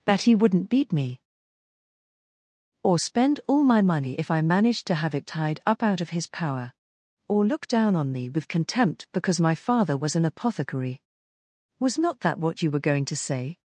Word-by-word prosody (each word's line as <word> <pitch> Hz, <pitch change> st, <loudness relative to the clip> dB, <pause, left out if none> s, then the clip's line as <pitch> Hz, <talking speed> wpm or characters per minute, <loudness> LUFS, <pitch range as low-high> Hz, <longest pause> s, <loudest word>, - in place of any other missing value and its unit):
"That 200 Hz, -2 st, +3 dB
he 235 Hz, -1 st, +7 dB
wouldn't 195 Hz, -4 st, +3 dB
beat 270 Hz, +4 st, +2 dB
me; 130 Hz, -6 st, -3 dB, 1.6 s
or 180 Hz, -4 st, +4 dB
spend 255 Hz, -, +1 dB
all 285 Hz, +3 st, +4 dB
my 235 Hz, -5 st, +6 dB
money 145 Hz, -8 st, +1 dB
if 160 Hz, 0 st, -4 dB
I 160 Hz, -1 st, +2 dB
managed 200 Hz, +8 st, +2 dB
to 185 Hz, -, +1 dB
have 160 Hz, -1 st, -2 dB
it 140 Hz, -, -5 dB
tied 155 Hz, -2 st, -4 dB
up 220 Hz, +2 st, +2 dB
out 200 Hz, -5 st, +1 dB
of 170 Hz, -, -5 dB
his 170 Hz, -1 st, -4 dB
power; 135 Hz, -6 st, -6 dB, 0.6 s
or 205 Hz, 0 st, +3 dB
look 300 Hz, +9 st, -2 dB
down 220 Hz, -5 st, +2 dB
on 145 Hz, -5 st, -1 dB
me 125 Hz, -1 st, -6 dB
with 145 Hz, +2 st, -5 dB
contempt 180 Hz, +9 st, 0 dB
because 185 Hz, -2 st, 0 dB
my 165 Hz, -1 st, +3 dB
father 210 Hz, -, +1 dB
was 150 Hz, +2 st, -2 dB
an 165 Hz, -1 st, +2 dB
apothecary! 145 Hz, -, -4 dB, 0.8 s
Was 260 Hz, +2 st, 0 dB
not 330 Hz, -5 st, -1 dB
that -, -, 0 dB
what 165 Hz, +1 st, -3 dB
you 160 Hz, -, +2 dB
were 145 Hz, -, -1 dB
going 145 Hz, -1 st, 0 dB
to 155 Hz, -, -5 dB
say?" 140 Hz, +4 st, -5 dB
170 Hz, 190 wpm, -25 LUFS, 150-220 Hz, 1.6 s, he